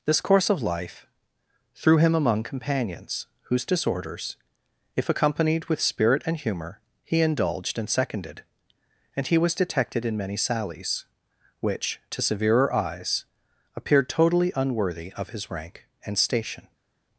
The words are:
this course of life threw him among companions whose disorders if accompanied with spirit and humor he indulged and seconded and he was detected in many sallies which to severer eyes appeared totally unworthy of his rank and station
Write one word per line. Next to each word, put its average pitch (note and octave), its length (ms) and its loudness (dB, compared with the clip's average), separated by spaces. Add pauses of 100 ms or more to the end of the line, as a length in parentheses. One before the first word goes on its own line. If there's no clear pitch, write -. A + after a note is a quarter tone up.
this - 160 2
course G3 280 4
of E3 140 2
life F2 420 -4 (680)
threw D#3+ 220 6
him E3 180 6
among B2+ 260 4
companions B2 840 -4 (160)
whose B2 220 0
disorders F2+ 680 -4 (600)
if - 140 0
accompanied D#3 560 0
with D#3+ 140 -2
spirit A#2+ 460 2
and E3 120 -2
humor E2+ 440 -4 (220)
he E3 180 0
indulged G#2+ 560 0
and A2 100 -4
seconded F2+ 560 -4 (720)
and C#3 120 -2
he E3 100 4
was E3+ 160 2
detected - 500 0
in A2 140 -2
many G2+ 200 -2
sallies G2 680 -4 (540)
which - 400 -2 (100)
to - 140 -6
severer A2 500 2
eyes F2+ 520 -4 (500)
appeared C#3 340 2
totally F3 460 2
unworthy G2 580 -2
of G2 160 -6
his - 220 -10
rank E2 360 -10 (160)
and G#2 140 -4
station - 500 -4 (520)